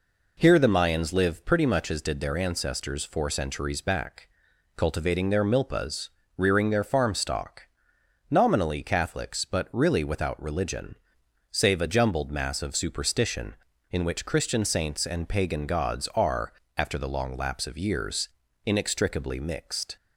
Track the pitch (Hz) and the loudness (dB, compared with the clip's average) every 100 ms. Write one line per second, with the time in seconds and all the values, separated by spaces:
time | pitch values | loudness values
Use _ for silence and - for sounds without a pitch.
0 | _ _ _ - 165 175 131 92 87 80 | _ _ _ 4 8 8 6 6 4 2
1 | 80 92 90 82 - 170 147 87 - 78 | 0 2 2 0 0 2 4 2 0 -4
2 | - 71 73 78 92 85 69 - - 69 | -4 -4 -2 -2 -2 -2 -4 -6 -6 -6
3 | - 80 73 - 69 - 73 71 - 92 | -6 -4 -4 -2 -4 -4 -4 -4 -2 -2
4 | - - - _ _ _ _ - 82 80 | -4 -14 -20 _ _ _ _ -2 0 2
5 | 82 87 95 104 104 127 131 50 - - | 0 0 2 2 2 2 0 -4 -4 -8
6 | - _ _ - 95 101 107 104 101 135 | -12 _ _ 0 4 4 4 0 2 2
7 | 120 95 - 57 - - - _ _ _ | 2 0 -2 -4 -6 -16 -20 _ _ _
8 | _ _ _ 160 240 139 80 76 - 92 | _ _ _ 4 4 4 2 -2 0 0
9 | 80 - - - - 92 - 113 165 110 | 0 -4 -8 -8 -4 -4 -2 2 2 4
10 | 71 78 71 - 76 76 87 62 50 - | 0 -2 -4 -4 -4 -2 -2 -4 -10 -18
11 | _ _ _ _ _ - 104 90 80 117 | _ _ _ _ _ 2 2 2 2 4
12 | 117 82 67 73 67 71 73 - 80 - | 4 2 -4 -4 -4 -4 -4 -4 -4 -4
13 | 73 - 117 - 53 - _ _ _ 90 | -2 0 -2 -2 -10 -14 _ _ _ -2
14 | 85 82 - 156 - 120 101 92 78 76 | -2 -4 -2 -2 0 0 0 0 -2 -4
15 | - 87 80 101 90 76 73 85 65 60 | -4 -4 -2 0 0 -2 -2 -2 -2 -4
16 | - - 90 62 55 _ _ - 78 73 | -4 0 0 0 -6 _ _ -6 -4 -4
17 | 67 69 65 64 67 64 65 67 101 76 | -4 -4 -4 -4 -6 -4 -8 -4 -2 -2
18 | 50 - - _ _ _ - 104 - - | -4 -6 -8 _ _ _ 0 0 0 0
19 | 98 82 67 64 78 76 _ - - - | 0 0 -4 -6 -4 -6 _ -8 -8 -14
20 | _ | _